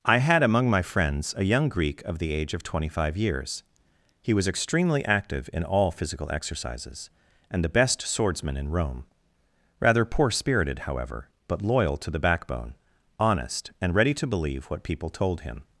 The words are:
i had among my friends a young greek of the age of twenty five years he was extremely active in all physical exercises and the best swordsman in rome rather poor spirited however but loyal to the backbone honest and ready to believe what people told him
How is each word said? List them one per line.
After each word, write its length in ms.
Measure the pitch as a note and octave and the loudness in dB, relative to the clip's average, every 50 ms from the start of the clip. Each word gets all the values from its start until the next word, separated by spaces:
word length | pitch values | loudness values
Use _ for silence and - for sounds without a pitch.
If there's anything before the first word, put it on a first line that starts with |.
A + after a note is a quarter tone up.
| _ | _
i 140 | - A2+ | 4 4
had 240 | B2 C3+ D#3+ E3+ E3 | 4 6 4 4 6
among 260 | D3+ A2+ G#2+ A#2+ B2+ | 6 4 4 4 4
my 140 | B2 G#2+ F#2 | 4 4 2
friends 540 | E2+ - - G#2 E2+ D2 C#2+ C#2+ D#2 - - | 2 0 0 0 2 2 0 -2 -4 -4 -4
a 60 | - G2 | -2 0
young 260 | F#2+ A2 C3+ D#3 C#3+ | 2 2 2 2 0
greek 320 | - F2+ D#2+ D2 C#2+ - - | 0 0 0 0 0 -4 -8
of 120 | - F2 | -8 -6
the 160 | D#2+ E2+ D#2+ D2+ | -4 -4 -2 -2
age 220 | D#2 D#2 D2 - | -2 -2 -4 -6
of 80 | E2+ - | -8 -8
twenty 240 | - - D#2+ D#2 | -4 -4 -4 -4
five 280 | D#2+ - E2+ D#2 D2+ D#2 | -2 -2 -2 -2 -2 -2
years 460 | G2 A2 G#2+ D#2 C2 - - - - _ _ _ _ _ _ _ _ _ _ _ _ _ | -2 -2 -2 -2 -2 -6 -8 -10 -12 _ _ _ _ _ _ _ _ _ _ _ _ _
he 100 | - A2 | 2 2
was 140 | G2 F#3+ | 4 4
extremely 580 | F#2+ F#3 - - - - E3 F3+ F3 D3+ C#3 - | 2 0 -2 -4 0 0 2 2 2 2 0 2
active 420 | - G#2 G2+ - - - C2+ B1+ - - | 2 0 0 0 -4 -6 -6 -6 -6 -6
in 100 | E2 E2+ | -6 -4
all 280 | - F#2+ G2 G2 F2 | 0 2 2 2 2
physical 360 | D#2+ - F2 D2+ - C#2+ D2+ D2 | 0 -4 -8 -8 -6 -8 -6 -4
exercises 800 | D2 D2+ - - - - - B1 B1 A#1+ - - - - - - _ _ _ _ _ _ _ _ | -4 -6 -4 -6 -10 -8 -10 -10 -10 -10 -14 -14 -14 -16 -18 -18 _ _ _ _ _ _ _ _
and 120 | - F2+ E2 | -2 -2 -2
the 140 | E2 - | 2 4
best 240 | A#2 C3 B2 - - | 4 4 4 2 -2
swordsman 560 | - - - - A2+ G2 E2 - - D2 C2+ | -2 -6 -2 0 2 0 0 -2 -4 -6 -4
in 140 | C#2 C#2 C#2+ | -4 -4 -2
rome 340 | D#2+ F2+ E2 C#2 B1 B1 - _ _ _ _ _ _ _ _ _ _ _ _ _ _ _ | 0 0 0 0 -4 -10 -12 _ _ _ _ _ _ _ _ _ _ _ _ _ _ _
rather 240 | - A#2+ A2+ A#2 A2+ | 4 4 4 4 2
poor 280 | - - - D3 A#2+ | 2 2 2 2 2
spirited 580 | - - - C#3 C3 G#2+ E2 C#2 C2 - - - | 2 -2 -2 0 0 2 0 0 -2 -6 -6 -6
however 400 | C#2 B1 B1 A#1+ A#1 A1+ - _ _ _ _ | -6 -6 -6 -8 -10 -12 -14 _ _ _ _
but 140 | - F2+ - | -6 -4 -2
loyal 360 | G2+ G#2 B2 C3 G#2 D2+ C#2+ | 0 2 2 2 2 2 0
to 120 | - - F2 | -2 -4 -6
the 160 | D2+ D#2+ D2 | -4 0 2
backbone 480 | F2 E2+ E2 - - B1+ A#1+ A#1 A#1 - _ _ _ _ _ _ _ _ - | 2 2 2 -2 -8 -8 -8 -8 -12 -14 _ _ _ _ _ _ _ _ 0
honest 540 | A2 A2+ G2+ C#2+ A#1+ - - - - - - _ | 2 2 2 0 -2 -6 -8 -10 -10 -12 -8 _
and 140 | F#2+ F2+ E2+ | -2 2 4
ready 220 | G#2 A2+ C#3 C#3+ | 4 4 4 2
to 100 | C#3+ D#3+ | 0 -2
believe 460 | C3 A2 F2 D#2 D2 C2+ C2+ - - | -2 -2 -2 -2 -2 -4 -4 -6 -6
what 100 | D2+ C#2 | -8 -6
people 300 | - - E2+ D2 D#2+ D#2 | -4 -6 -4 -4 -4 -10
told 300 | - - G2+ F#2 F2+ E2 | -4 -2 -2 -2 -2 -4
him 240 | - A#1+ A#1+ C2+ - _ _ _ | -6 -10 -12 -12 -16 _ _ _